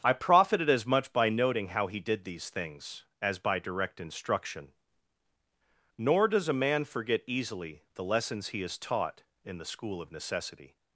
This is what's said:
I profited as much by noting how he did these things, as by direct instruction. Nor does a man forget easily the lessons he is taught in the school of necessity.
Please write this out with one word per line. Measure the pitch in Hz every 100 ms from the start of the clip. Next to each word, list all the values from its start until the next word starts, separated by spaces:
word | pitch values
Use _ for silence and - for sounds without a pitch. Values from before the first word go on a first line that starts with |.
I | 123
profited | 131 - 180 190 190 151
as | 127
much | 107 131 -
by | 123 113
noting | 113 127 117 95
how | 107 98
he | 104
did | 90 110
these | 95 85 -
things, | - 82 73 - - _ _
as | 101 92
by | 104 95
direct | 92 92 95 -
instruction. | 82 - - 101 - - 69 _ _ _ _ _ _ _ _ _ _ _ _ -
Nor | 120 175 214
does | 208 156
a |
man | 131 135 151
forget | 147 123 113 113 -
easily | 127 120 98 82 76 _
the | -
lessons | 92 110 - 110 -
he | 107
is | 87 -
taught | - 117 80 - _ _
in | - 87
the |
school | 78 - 110 90
of | 78
necessity. | 80 - 90 - - 69 _ _